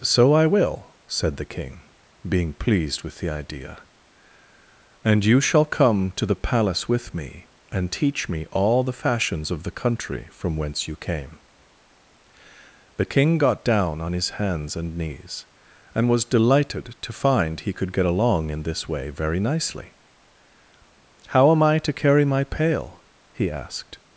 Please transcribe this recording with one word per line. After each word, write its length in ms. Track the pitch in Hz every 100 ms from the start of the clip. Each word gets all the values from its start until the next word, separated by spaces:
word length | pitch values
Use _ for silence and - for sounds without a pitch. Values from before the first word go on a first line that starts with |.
"So 320 | - - 127
I 140 | 151 160
will," 480 | 202 107 73 - _
said 320 | _ - 82 71
the 80 |
King, 460 | - - 67 73 - _ _ _ 90
being 260 | 90 82
pleased 500 | 73 - 101 76 -
with 160 | 80 -
the 100 | 87
idea; 560 | 76 71 71 73 78 - _ _ _ _ _ _ _ _ _ _ _
"and 180 | 110 107
you 160 | 101 127
shall 380 | - 156 151 -
come 340 | 131 101 95
to 100 | -
the 100 | 98
palace 540 | 98 - 120 104 87 -
with 240 | 120 -
me 360 | 85 69 80 - _ _
and 220 | 101 87
teach 380 | - 143 139 -
me 160 | 82 78
all 320 | 95 101 123
the 160 | 131 123
fashions 540 | - 120 - 80 78
of 120 | 80
the 120 | 85 -
country 520 | 120 117 - 62 -
from 240 | - 92 78
whence 320 | 76 71 -
you 80 | 76
came." 440 | - 80 69 80 _ _ _ _ _ _ _ _ _ _ - - - _ _ -
The 100 | 98
King 320 | 139 147 160
got 280 | 139 107 -
down 340 | 107 90 78
on 140 | 82
his 160 | 87 - -
hands 320 | 101 82 76 82
and 200 | 82 82
knees, 480 | 80 69 - - - _ _ - _
and 140 | 117 120
was 160 | 120
delighted 720 | - 120 113 139 143 98 - -
to 100 | -
find 500 | - 135 127 80 80
he 120 | -
could 180 | - 92
get 140 | 95 90
along 440 | 90 120 90 78
in 140 | 76
this 240 | 80 78 -
way 220 | 76 69
very 300 | 71 80 87
nicely. 560 | 110 160 - - - _ _ _ _ _ _ _ _ _ _ _ _ _ -
"How 240 | 131 143
am 100 | 160
I 160 | 156 156
to 120 | -
carry 320 | - 147 147
my 220 | 143 135 139
pail?" 580 | - 160 120 64 - _ _ _
he 180 | - 95
asked. 480 | 76 65 - - - _